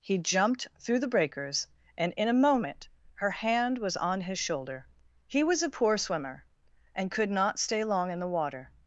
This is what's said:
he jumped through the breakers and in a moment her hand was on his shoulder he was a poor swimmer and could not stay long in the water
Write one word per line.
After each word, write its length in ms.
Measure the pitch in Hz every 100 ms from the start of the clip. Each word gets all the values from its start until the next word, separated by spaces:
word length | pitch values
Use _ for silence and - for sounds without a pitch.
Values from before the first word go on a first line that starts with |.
he 140 | - 190
jumped 500 | 165 185 214 254 - _
through 180 | - 240
the 160 | 262
breakers 540 | 233 151 - 139 143 - - _
and 200 | - 170 -
in 140 | 214
a 120 | 247
moment 460 | 277 262 147 - - _ -
her 180 | - 202
hand 480 | 175 220 233 247 254
was 160 | 202 156
on 240 | 175 190
his 180 | 180 185
shoulder 480 | - 151 135 131 - - - _ _
he 160 | 277
was 220 | 311 349
a 60 | 320
poor 280 | - 214 208
swimmer 480 | - 165 135 139 - _ _ _ _
and 160 | - 190
could 220 | - 208
not 260 | 196 196 -
stay 260 | - 214
long 280 | 220 196 180
in 80 | 175
the 120 | 180
water 380 | 175 147 135 135 -